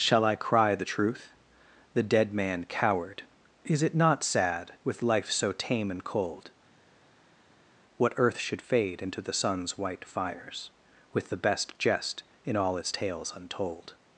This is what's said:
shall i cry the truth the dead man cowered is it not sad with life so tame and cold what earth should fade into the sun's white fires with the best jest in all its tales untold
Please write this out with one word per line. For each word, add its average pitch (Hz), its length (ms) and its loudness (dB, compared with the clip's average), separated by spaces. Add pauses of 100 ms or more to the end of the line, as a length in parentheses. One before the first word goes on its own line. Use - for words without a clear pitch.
shall 110 220 4
i 107 100 4
cry 110 380 4
the 92 100 -2
truth - 480 -2 (600)
the 120 80 2
dead 107 320 4
man 95 320 -2
cowered 95 560 0 (420)
is 151 200 0
it 160 100 0
not 160 300 4
sad 87 500 -2 (120)
with 120 180 -4
life 110 260 2
so - 220 0
tame 104 400 -2
and 92 140 -8
cold 90 460 -4 (1500)
what 120 180 4
earth 120 220 4
should - 240 -6
fade 101 400 0
into 95 180 -6
the 95 140 -6
sun's 92 420 -2
white 92 260 -6
fires - 680 -8 (420)
with - 160 -2
the 101 80 -4
best - 420 0
jest - 440 0 (200)
in 117 140 -2
all 92 220 0
its - 120 -6
tales 85 460 -6
untold 87 600 -8 (220)